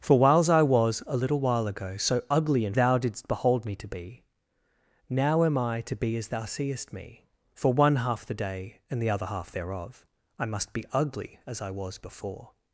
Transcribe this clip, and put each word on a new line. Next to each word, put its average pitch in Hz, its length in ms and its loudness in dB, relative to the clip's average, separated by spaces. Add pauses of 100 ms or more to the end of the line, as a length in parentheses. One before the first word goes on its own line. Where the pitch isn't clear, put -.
For 139 160 6
whiles 151 320 6
I 160 140 6
was 117 420 4
a 180 100 -2
little 131 240 0
while 120 280 0
ago 98 280 -6
so 123 320 0
ugly 147 380 2
and 101 100 -4
thou 127 240 4
didst 117 260 -4
behold 120 400 0
me 104 80 -4
to - 140 -12
be, 92 340 -12 (880)
now 143 340 2
am 151 140 2
I 117 240 -2
to 117 140 -6
be 113 200 -2
as 110 120 -6
thou 113 180 -6
seest 139 480 -8
me, 90 320 -16 (260)
for 131 220 0
one 147 220 6
half 120 320 -2
the 113 80 -6
day 95 520 -8
and 120 140 -4
the 113 80 0
other 101 160 -2
half 92 240 -8
thereof 92 560 -8 (320)
I 123 80 -4
must 107 280 -6
be 113 180 -6
ugly 131 560 -4
as 120 120 -10
I 98 120 -6
was 95 260 -8
before." - 540 -12 (220)